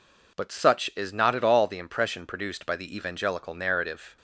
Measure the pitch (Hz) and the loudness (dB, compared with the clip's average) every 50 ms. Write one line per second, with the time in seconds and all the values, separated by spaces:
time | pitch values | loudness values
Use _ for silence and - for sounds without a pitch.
0 | _ _ _ _ _ _ _ - - - - - - 147 120 - - - - - | _ _ _ _ _ _ _ -8 -8 -8 -6 4 6 6 6 6 -2 -8 -6 -6
1 | 101 95 98 104 110 120 120 127 117 110 117 120 107 92 98 90 87 85 - - | -6 -6 0 2 2 2 4 4 4 6 6 6 4 2 0 -10 -10 -6 -2 -2
2 | 117 107 - 90 85 - - 87 101 101 85 - - - 87 85 92 82 90 101 | 0 0 -2 -10 -10 -10 -8 -6 -6 -6 -6 -8 -4 -4 -4 -4 -4 -10 -10 -8
3 | - 90 87 87 101 101 92 85 - - 85 87 92 92 92 87 85 82 80 80 | -8 -8 -6 -2 -2 -2 -2 -2 -6 -10 -10 -4 -2 0 0 0 0 -2 -6 -10
4 | - - - _ | -14 -20 -20 _